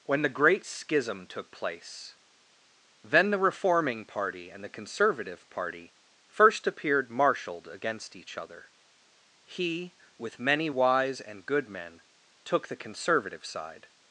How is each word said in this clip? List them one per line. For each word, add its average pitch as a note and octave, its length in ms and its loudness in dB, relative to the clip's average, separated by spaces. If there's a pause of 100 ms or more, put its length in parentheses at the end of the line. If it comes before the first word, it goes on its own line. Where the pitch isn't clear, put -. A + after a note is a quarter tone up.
When C#3+ 180 2
the C#3+ 80 2
great D3+ 360 4
schism A2+ 640 -2
took - 260 -10
place, - 640 -8 (880)
then E3 260 6
the G3+ 80 2
reforming E3 680 2
party F#2 440 -4
and G2 140 -14
the G2+ 60 -10
conservative A2 800 -2
party E2+ 420 -8 (360)
first G#3+ 400 4
appeared C#3+ 420 0
marshalled A#2 580 0
against G#2+ 480 -8
each - 220 -14
other, E2+ 340 -14 (720)
he, F3 520 -6 (220)
with A2+ 200 -10
many D3 320 0
wise B2+ 520 2
and G2+ 260 -14
good C#3 220 0
men, E2+ 340 -12 (420)
took - 220 0
the C3 100 -10
conservative G#2 680 -2
side. D#2+ 440 -12 (220)